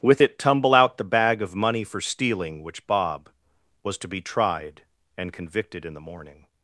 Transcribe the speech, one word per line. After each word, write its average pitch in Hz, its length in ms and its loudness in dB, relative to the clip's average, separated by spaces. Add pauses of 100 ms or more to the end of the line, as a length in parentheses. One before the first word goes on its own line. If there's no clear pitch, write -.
With 135 200 6
it - 180 2
tumble 135 340 4
out 127 240 6
the 113 60 -8
bag 113 380 2
of 90 140 -8
money 113 280 -2
for 98 160 -10
stealing 87 640 -6
which - 240 -16
Bob 85 420 -2 (540)
was 101 140 -4
to 95 100 -10
be 92 140 -8
tried 80 640 -4 (340)
and 90 160 -8
convicted 87 500 -8
in 80 100 -14
the 73 60 -16
morning. 76 460 -20 (180)